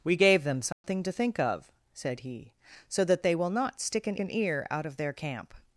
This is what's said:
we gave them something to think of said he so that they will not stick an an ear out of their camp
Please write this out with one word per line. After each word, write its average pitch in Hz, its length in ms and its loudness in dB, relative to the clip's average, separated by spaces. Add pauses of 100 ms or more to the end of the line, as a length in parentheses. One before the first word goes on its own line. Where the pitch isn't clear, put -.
we 175 120 2
gave 190 280 6
them 139 180 0
something - 420 -4
to 185 80 -2
think 240 280 0
of 113 320 -2 (220)
said 123 280 -6
he 123 320 -12 (340)
so - 180 0
that 175 180 4
they 170 120 4
will 175 140 0
not 240 320 -4
stick - 260 -4
an 202 140 -4
an 196 140 -4
ear 180 360 -2
out 151 160 -4
of 143 120 -8
their 147 160 -4
camp 131 400 -8 (240)